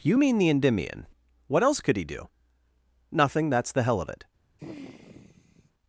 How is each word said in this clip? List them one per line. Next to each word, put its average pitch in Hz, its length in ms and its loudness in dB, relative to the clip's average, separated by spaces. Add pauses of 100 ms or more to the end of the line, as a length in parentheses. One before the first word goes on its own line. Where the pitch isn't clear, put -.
"You 185 140 2
mean 262 240 4
the 175 100 4
Endymion? 131 580 0 (420)
What 156 140 2
else 277 180 2
could - 160 0
he 87 80 -4
do?" 71 240 -12 (840)
"Nothing 151 380 0
that's 123 240 -2
the 127 100 0
hell 110 180 0
of 78 80 -8
it. - 180 -16 (1600)